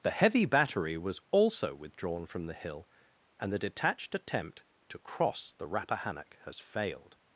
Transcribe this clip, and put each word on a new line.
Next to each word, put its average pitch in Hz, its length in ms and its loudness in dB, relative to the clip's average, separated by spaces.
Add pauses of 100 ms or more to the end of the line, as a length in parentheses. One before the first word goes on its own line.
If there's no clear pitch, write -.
The - 80 4
heavy 220 340 6
battery 113 520 2
was 87 240 -4 (100)
also 196 440 4
withdrawn 85 500 -6
from 85 220 -6
the 82 60 -6
hill 80 340 -8 (520)
and 101 140 -2
the 101 60 0
detached - 560 -2
attempt 82 480 -4 (260)
to - 80 -14
cross - 600 -2
the 82 100 -8
Rappahannock 98 800 -4
has - 140 -12
failed. - 580 -6 (180)